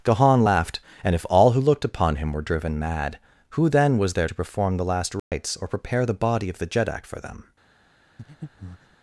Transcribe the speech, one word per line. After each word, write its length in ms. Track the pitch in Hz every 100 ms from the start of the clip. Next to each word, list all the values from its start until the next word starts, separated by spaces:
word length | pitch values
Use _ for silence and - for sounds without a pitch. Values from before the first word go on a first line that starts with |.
Gahan 400 | - 113 139 131
laughed. 380 | 107 92 82 - - -
"And 100 | 104
if 120 | 85 -
all 220 | 92 120
who 100 | 123
looked 220 | 139 143
upon 340 | - - 85 69
him 140 | 78
were 100 | 73
driven 380 | 76 82 82 76
mad, 400 | 78 80 71 - _ _ _
who 180 | - 160
then 280 | 143 143 120
was 160 | 98
there 160 | 90 82
to 80 |
perform 420 | - 90 - 98 92
the 80 |
last 300 | 90 90 92
rites 420 | 101 _ 87 - -
or 100 | 92
prepare 380 | 101 - 123
the 80 | 123
body 360 | 98 113 117 95
of 100 | -
the 80 | 85
Jeddak 400 | 117 113 -
for 160 | - -
them?" 300 | - - - _ _ _ _ _ _ - - 151 151 _ 92 87 _ _